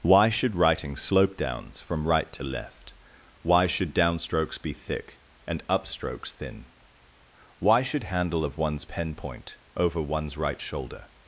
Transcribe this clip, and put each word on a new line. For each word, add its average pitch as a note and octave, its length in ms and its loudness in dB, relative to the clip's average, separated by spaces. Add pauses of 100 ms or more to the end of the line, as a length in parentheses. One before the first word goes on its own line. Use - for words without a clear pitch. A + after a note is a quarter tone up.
Why G2 280 8
should A2 260 -2
writing D#2+ 400 4
slope F#2+ 420 4
downs A#1+ 420 -4
from D#2 280 -2
right D#2+ 260 2
to - 100 -8
left? B1 500 -8 (500)
Why F2 240 4
should F2 260 -2
downstrokes E2+ 640 0
be D2 140 -4
thick - 460 -8 (260)
and E2 220 -4
upstrokes - 680 -4
thin? A1+ 320 -10 (920)
Why A2 240 4
should C3 220 -4
handle E2+ 380 0
of C#2+ 140 -4
one's D2+ 260 0
pen E2 320 -6
point B1+ 440 -12 (180)
over E2+ 260 0
one's D2+ 360 -4
right D2 240 -2
shoulder? A#1+ 480 -8 (180)